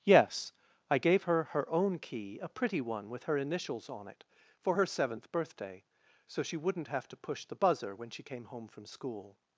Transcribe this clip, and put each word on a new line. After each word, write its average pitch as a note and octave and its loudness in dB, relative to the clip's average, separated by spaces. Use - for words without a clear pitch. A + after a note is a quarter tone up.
"Yes. D#3 8
I C#3+ 4
gave F3 4
her E3 2
her C#3+ -2
own F3+ 0
key, G#2+ -8
a F3+ -8
pretty G3+ -2
one, A2 -4
with A#2+ -8
her D#3 0
initials C#3 -4
on G#2 -12
it, - -18
for F3+ 0
her F#3 4
seventh A#2+ -2
birthday, G2+ -6
so - -6
she E3 -6
wouldn't D#3+ -4
have C3 -6
to - -14
push - -8
the - -12
buzzer B2 0
when A#2 -12
she - -12
came A#2+ -10
home A2+ -12
from G#2+ -16
school." G2+ -10